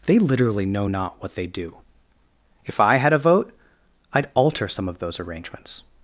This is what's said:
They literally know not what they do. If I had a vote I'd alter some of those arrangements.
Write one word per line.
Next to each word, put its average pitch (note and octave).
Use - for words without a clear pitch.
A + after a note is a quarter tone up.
They G3
literally B2
know G2+
not F#2+
what -
they F2+
do. F2
If -
I A2+
had D3
a D3+
vote E3
I'd C3+
alter C3
some F#2+
of F2
those E2+
arrangements. -